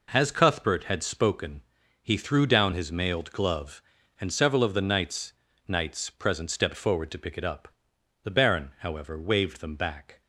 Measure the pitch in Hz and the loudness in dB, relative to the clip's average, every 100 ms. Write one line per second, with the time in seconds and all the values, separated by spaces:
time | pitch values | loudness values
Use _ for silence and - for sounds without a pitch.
0 | - 127 143 - 165 - 110 87 - 95 | 0 0 0 4 4 4 0 0 0 -4
1 | - - 107 - 78 73 _ _ _ _ | -4 2 2 2 -8 -12 _ _ _ _
2 | - 104 - 143 143 117 101 90 78 85 | -2 -2 2 2 6 6 4 0 -4 -2
3 | 90 85 - - 95 80 73 - _ _ | -2 -2 -6 -2 0 0 -6 -16 _ _
4 | _ _ 95 - 147 131 113 98 98 98 | _ _ -8 2 2 4 2 2 2 0
5 | 85 - - _ _ _ - 90 80 - | 0 -6 -12 _ _ _ -4 -2 -2 -6
6 | - _ 104 80 82 - 90 - 113 87 | -12 _ -2 -2 -6 -2 -2 0 -2 0
7 | 78 - 87 82 85 73 - _ _ _ | -2 -8 -10 -6 -6 -8 -14 _ _ _
8 | _ _ 107 95 127 87 71 _ 90 78 | _ _ -2 2 4 2 -4 _ -8 -8
9 | 73 80 85 104 95 - 80 76 85 76 | -8 -10 0 0 0 -4 -12 -4 -4 -6
10 | - - | -18 -20